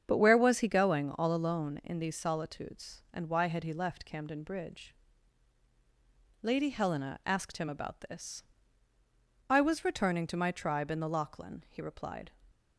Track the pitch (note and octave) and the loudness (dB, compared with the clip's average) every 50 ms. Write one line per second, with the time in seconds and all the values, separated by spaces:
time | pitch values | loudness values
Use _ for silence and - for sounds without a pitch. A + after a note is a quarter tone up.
0 | _ - - - G#3 G#3+ A3+ A#3+ A#3+ B3 A#3+ - - G3+ - F#3 G3 G3 D#3+ C#3+ | _ 2 4 6 8 8 8 10 8 6 4 4 0 2 4 4 6 6 4 2
1 | C#3+ C#3 - - E3 E3 E3+ E3+ E3 E3 E3+ E3 D3+ D3 C#3+ - - - F3 E3 | 0 -2 -2 0 0 2 2 2 0 0 0 0 -2 -4 -6 -8 -8 -6 -4 -4
2 | E3 D#3+ D#3 - - E3+ D#3+ D#3 D#3 - - - - - - - - - - - | -4 -4 -6 -4 -2 -2 -2 -2 -4 -8 -10 -12 -12 -12 -12 -14 -16 -16 -16 -18
3 | _ - - - E3+ D#3+ E3 E3 F3 F3 E3 E3+ E3 D#3+ D#3 D#3+ F#3 F3 - - | _ -12 -8 -8 -4 0 0 2 2 2 0 -2 -4 -4 -4 -2 -4 -4 -4 -8
4 | - - - D#3 D3+ D3 D#3+ D3 D3+ - F#3+ F#3+ E3 - - - - - - _ | -14 -10 -8 -8 -8 -6 -8 -8 -8 -8 -8 -8 -8 -10 -12 -16 -18 -20 -20 _
5 | _ _ _ _ _ _ _ _ _ _ _ _ _ _ _ _ _ _ _ _ | _ _ _ _ _ _ _ _ _ _ _ _ _ _ _ _ _ _ _ _
6 | _ _ _ _ - _ _ _ - A3 B3+ C#4 D4 C#4+ B3 - G#3 F#3 E3 C#3+ | _ _ _ _ -20 _ _ _ 0 0 2 2 2 0 0 2 2 2 2 0
7 | C3+ C3+ - - _ - F#3+ F#3+ - - - - E3 D3+ D3 - - - - _ | -2 -4 -6 -6 _ -2 -2 -2 -2 -8 -6 -6 -4 -4 -4 -6 -6 -8 -8 _
8 | - - - E3+ - - - - _ _ - _ _ _ _ _ _ _ _ _ | -12 -12 -12 -12 -12 -12 -12 -14 _ _ -20 _ _ _ _ _ _ _ _ _
9 | _ _ _ _ _ _ _ _ _ - C4 C#4 C#4+ D#4 E4 - - F#4 F4 - | _ _ _ _ _ _ _ _ _ 4 4 4 6 4 2 2 -2 -4 0 2
10 | G#3 F#3 F3 E3+ E3 D#3 - F3 F3 F3+ F3 - - E3 D3 D3 D3 D3 D#3+ D#3+ | 2 2 2 0 -2 -2 -2 0 0 0 -2 -2 -2 -2 0 0 -2 -2 -2 -4
11 | D#3+ D#3 E3 D#3 D3+ - - - - - - E3+ - - - - D#3 D3+ - - | -2 -2 -2 -2 -2 -4 -8 -16 -14 -14 -14 -14 -16 -14 -12 -10 -10 -10 -10 -10
12 | - - - A1 - - - _ - - _ _ _ _ _ | -10 -8 -8 -10 -12 -14 -20 _ -20 -20 _ _ _ _ _